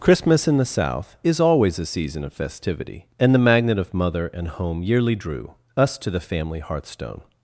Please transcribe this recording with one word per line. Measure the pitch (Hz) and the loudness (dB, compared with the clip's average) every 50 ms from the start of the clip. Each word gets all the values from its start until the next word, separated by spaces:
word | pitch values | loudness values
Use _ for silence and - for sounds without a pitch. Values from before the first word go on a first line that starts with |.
Christmas | - 180 185 - - 170 160 156 - | 6 4 4 4 4 2 2 4 4
in | 165 147 | 2 2
the | 139 127 | 2 2
South | - - 110 87 67 62 65 - - - _ - | 0 0 -2 -2 -2 -2 -6 -8 -10 -18 _ -2
is | 170 165 160 | -2 2 2
always | 165 165 165 147 110 92 82 | 4 4 4 4 4 2 2
a | - 82 | -2 -8
season | - - 92 80 71 73 78 71 | -6 -4 -4 -4 -4 -4 -6 -8
of | 71 | -8
festivity, | _ - 73 71 - - - 98 82 - - - - - _ _ _ - | _ -6 -8 -8 -8 -8 -6 -6 -6 -6 -8 -12 -12 -18 _ _ _ 2
and | 127 127 131 | 4 4 6
the | 127 | 6
magnet | 123 120 117 117 117 117 110 98 | 6 6 4 4 4 2 0 0
of | 90 - | -2 -2
mother | - 90 90 87 82 85 85 82 | -2 0 0 0 0 -2 -6 -6
and | - 87 85 80 | -6 -8 -8 -8
home | - - 90 85 82 85 | -6 -4 -4 -4 -4 -4
yearly | 90 98 117 123 120 117 117 | -2 0 0 2 2 0 -2
drew | 101 - 85 73 62 57 65 - _ _ _ _ | -2 -4 -8 -8 -8 -10 -14 -18 _ _ _ _
us | - 135 143 - - | 0 0 0 0 -8
to | - 107 | -8 -4
the | 87 90 | -4 -4
family | - - 95 80 78 80 80 80 | -4 -4 -4 -4 -4 -4 -6 -10
hearthstone. | 76 - 78 73 - - - - 69 57 50 - - _ _ _ | -8 -6 -8 -8 -8 -12 -14 -14 -12 -12 -12 -16 -18 _ _ _